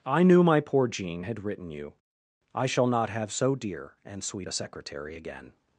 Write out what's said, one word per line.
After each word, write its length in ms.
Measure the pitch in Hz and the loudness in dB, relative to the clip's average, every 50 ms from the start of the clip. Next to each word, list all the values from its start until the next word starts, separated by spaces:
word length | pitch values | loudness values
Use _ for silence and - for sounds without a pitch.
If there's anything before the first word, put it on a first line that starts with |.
| _ | _
I 180 | 131 135 160 180 | 2 4 6 8
knew 200 | 185 175 180 175 | 8 8 8 8
my 180 | 170 156 147 | 8 6 4
poor 260 | 147 - - 135 131 | 2 2 2 2 2
Jean 380 | 120 - - 98 87 82 87 87 | 2 -2 -6 -6 -6 -8 -8 -8
had 200 | 101 117 104 95 | -8 -8 -8 -6
written 260 | 104 98 95 92 85 | -8 -8 -8 -10 -12
you. 240 | 76 73 73 71 _ _ _ _ _ _ _ _ _ _ _ _ _ | -10 -12 -12 -14 _ _ _ _ _ _ _ _ _ _ _ _ _
I 120 | 110 131 | -4 -4
shall 200 | 131 - 143 123 | -2 0 0 2
not 220 | 123 123 117 113 104 | 2 2 0 -2 -2
have 240 | 101 113 110 101 - | -4 -6 -6 -6 -4
so 200 | - 135 131 139 | -2 0 0 0
dear 420 | 131 123 104 85 73 67 71 _ _ _ | -2 -6 -8 -8 -10 -12 -16 _ _ _
and 180 | - 101 98 90 | -16 -14 -12 -12
sweet 260 | - - 101 90 | -10 -10 -10 -10
a 40 | 92 | -8
secretary 680 | 95 - 110 104 - 78 73 - - 71 73 76 80 | -8 -8 -10 -10 -12 -16 -16 -14 -12 -12 -12 -12 -14
again. 380 | 80 - 73 67 67 65 64 _ _ _ _ _ | -14 -14 -14 -14 -14 -18 -20 _ _ _ _ _